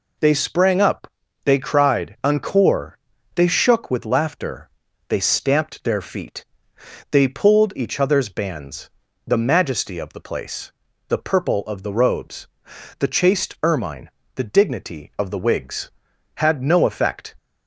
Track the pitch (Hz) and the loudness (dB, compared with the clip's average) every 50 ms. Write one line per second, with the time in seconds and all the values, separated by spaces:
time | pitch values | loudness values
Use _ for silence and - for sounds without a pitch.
0 | _ _ _ _ 151 151 151 - - - _ 175 185 190 185 180 208 156 - - | _ _ _ _ 2 2 2 2 -2 -4 _ 2 2 2 4 4 2 2 2 -2
1 | - - _ _ _ _ _ _ _ 139 139 135 131 - - 147 143 143 120 98 | -10 -20 _ _ _ _ _ _ _ 2 2 2 0 0 2 4 4 4 2 0
2 | 85 80 - _ - 143 147 139 - - - 196 196 165 107 78 73 78 - _ | -4 -6 -10 _ -2 0 0 0 -4 0 2 4 4 4 2 0 -4 -8 -16 _
3 | _ _ _ _ _ _ _ - 175 175 - - - 254 240 226 - - 131 113 | _ _ _ _ _ _ _ 0 2 2 2 0 4 2 2 2 2 -4 -4 -4
4 | - 110 120 143 160 151 - _ 101 80 69 69 76 _ _ _ _ _ _ _ | 0 0 0 0 0 -2 -6 _ -6 -6 -6 -8 -14 _ _ _ _ _ _ _
5 | _ _ 113 98 - - - - - 131 139 151 151 - - - _ 120 107 101 | _ _ -2 -2 0 -2 -4 -2 0 0 0 0 0 -4 -12 -6 _ -2 -2 -2
6 | - - - 107 87 - _ - - _ _ _ _ _ _ _ - - - - | -4 -6 -8 -10 -10 -8 _ -18 -20 _ _ _ _ _ _ _ -20 -20 -20 -20
7 | - _ - 139 139 135 135 - - 202 214 214 214 202 - 143 123 107 - - | -10 _ 2 4 4 4 0 2 4 4 6 6 2 2 0 -6 -6 -6 -2 -2
8 | 139 135 147 143 127 104 - - 104 95 85 76 71 69 - - - _ _ _ | 0 2 2 0 0 -2 -4 -6 -6 -6 -6 -8 -10 -12 -14 -16 -18 _ _ _
9 | _ _ _ _ _ - 120 113 113 123 151 180 175 135 123 - - - 92 85 | _ _ _ _ _ 0 0 0 2 2 2 2 2 0 -4 -6 -6 -6 -8 -8
10 | 78 76 - - _ - 82 71 57 - - - - - _ _ _ _ _ _ | -8 -8 -12 -16 _ -8 -8 -8 -6 -8 -12 -14 -14 -16 _ _ _ _ _ _
11 | _ _ 117 - _ - - 185 180 143 113 101 - - 107 95 98 107 98 110 | _ _ -4 -4 _ 0 0 0 2 0 -2 -2 -2 -4 -8 -6 -6 -4 0 2
12 | 127 120 95 76 65 - - - - _ _ _ _ - - - - - - _ | 2 2 2 -2 -6 -10 -16 -18 -18 _ _ _ _ -20 -20 -20 -20 -20 -4 _
13 | - 131 - - - 180 208 - - - - _ - 170 165 135 101 80 71 65 | -4 -2 0 2 2 2 2 2 -4 -8 -6 _ 0 0 0 0 -2 -6 -8 -10
14 | - - _ _ _ _ _ - 123 104 - 196 208 160 127 98 - - 90 76 | -14 -18 _ _ _ _ _ -8 -8 2 2 2 2 2 0 -6 -6 -10 -12 -12
15 | 73 - _ - 104 92 101 95 92 117 107 80 65 - - - - - _ _ | -12 -12 _ -6 -4 -4 -4 -2 0 0 0 0 -2 -8 -12 -12 -12 -14 _ _
16 | _ _ _ _ _ _ _ - 156 156 160 131 127 143 170 180 143 110 - - | _ _ _ _ _ _ _ 0 0 0 0 0 0 2 2 4 2 0 0 0
17 | 123 92 - - - - - - _ _ _ _ _ | -2 -2 -2 -6 -18 -20 -20 -20 _ _ _ _ _